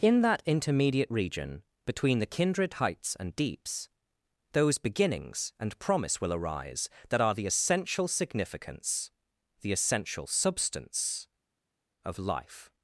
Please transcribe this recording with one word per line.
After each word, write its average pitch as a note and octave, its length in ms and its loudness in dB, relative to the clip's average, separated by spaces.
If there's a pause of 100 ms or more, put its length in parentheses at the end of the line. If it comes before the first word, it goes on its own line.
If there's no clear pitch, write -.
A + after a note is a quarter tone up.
In A#3 200 6
that A3+ 260 2
intermediate C#3 640 4
region D#2+ 500 -2 (240)
between B2+ 320 2
the G#2+ 80 2
kindred F3+ 480 0
heights - 460 -2
and F#2 160 -6
deeps - 540 -4 (640)
those D3 260 4
beginnings G2+ 800 -2
and A2 220 -4
promise D3 400 0
will F2 120 0
arise D2+ 560 -4 (200)
that A#2 120 0
are A2 140 4
the G#2 120 -4
essential F3+ 600 0
significance, - 1040 -4 (500)
the G2+ 120 -2
essential F#2 520 -2
substance, - 1040 -2 (760)
of F2+ 160 -8
life. F2+ 500 -6 (120)